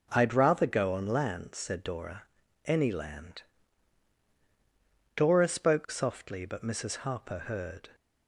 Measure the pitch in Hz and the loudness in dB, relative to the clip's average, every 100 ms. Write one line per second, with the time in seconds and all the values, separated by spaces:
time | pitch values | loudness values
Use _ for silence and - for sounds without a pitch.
0 | _ 123 120 120 139 170 147 113 98 92 | _ 2 4 6 4 4 2 2 2 0
1 | 98 123 135 87 85 - - 87 92 82 | 0 0 0 -4 -10 -12 -8 -6 -6 -8
2 | 85 95 - _ _ _ - 160 135 87 | -8 -14 -18 _ _ _ -2 2 2 0
3 | 76 76 87 - _ _ _ _ _ _ | -6 -12 -14 -20 _ _ _ _ _ _
4 | _ _ _ _ _ _ _ _ _ _ | _ _ _ _ _ _ _ _ _ _
5 | _ - 151 180 175 - 165 156 - - | _ 0 4 6 4 2 2 2 0 -2
6 | 131 - - 95 92 101 113 110 107 - | -2 -4 -12 -10 -8 -6 -6 -6 -6 -6
7 | 139 123 - 90 - 107 87 95 - _ | -6 -6 -8 -10 -6 -6 -6 -10 -18 _
8 | _ _ | _ _